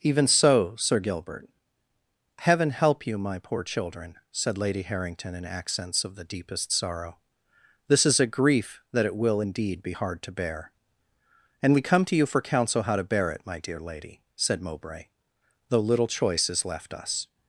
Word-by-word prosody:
"Even 145 Hz, -2 st, +3 dB
so, 135 Hz, -4 st, +6 dB
Sir -, -, +2 dB
Gilbert." -, -, -7 dB, 0.9 s
"Heaven 170 Hz, -3 st, +4 dB
help 150 Hz, +1 st, +2 dB
you, 110 Hz, -4 st, -4 dB
my 100 Hz, -1 st, -5 dB
poor -, -, -6 dB
children!" 85 Hz, 0 st, -7 dB
said -, -, -2 dB
Lady 100 Hz, -1 st, -2 dB
Harrington 90 Hz, -1 st, -7 dB
in 90 Hz, 0 st, -10 dB
accents 90 Hz, 0 st, -2 dB
of 95 Hz, -, -12 dB
the 90 Hz, -, -13 dB
deepest 90 Hz, +1 st, -5 dB
sorrow; 85 Hz, -1 st, -2 dB, 0.7 s
"this 145 Hz, +1 st, +7 dB
is 140 Hz, -2 st, +6 dB
a 125 Hz, -4 st, +2 dB
grief 135 Hz, -3 st, +2 dB
that 115 Hz, -3 st, +2 dB
it 105 Hz, -, -3 dB
will 110 Hz, -2 st, +1 dB
indeed 100 Hz, -2 st, -4 dB
be 90 Hz, -1 st, -8 dB
hard 90 Hz, -1 st, -6 dB
to -, -, -11 dB
bear!" 80 Hz, -4 st, -7 dB, 0.9 s
"And 135 Hz, +1 st, +6 dB
we 140 Hz, -, +5 dB
come 180 Hz, +7 st, +4 dB
to 180 Hz, -, 0 dB
you 150 Hz, -2 st, +4 dB
for 135 Hz, -, 0 dB
counsel 115 Hz, -2 st, +1 dB
how 105 Hz, -2 st, -1 dB
to 95 Hz, -, -2 dB
bear 95 Hz, -3 st, 0 dB
it, -, -, -12 dB
my -, -, -9 dB
dear 85 Hz, -, -9 dB
lady," 80 Hz, -2 st, -14 dB
said -, -, 0 dB
Mowbray, -, -, -11 dB, 0.6 s
"though 120 Hz, -, +3 dB
little 115 Hz, +1 st, +2 dB
choice 90 Hz, -6 st, +1 dB
is 90 Hz, -, +1 dB
left -, -, -9 dB
us. -, -, -4 dB
105 Hz, 180 wpm, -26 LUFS, 90-130 Hz, 0.9 s, this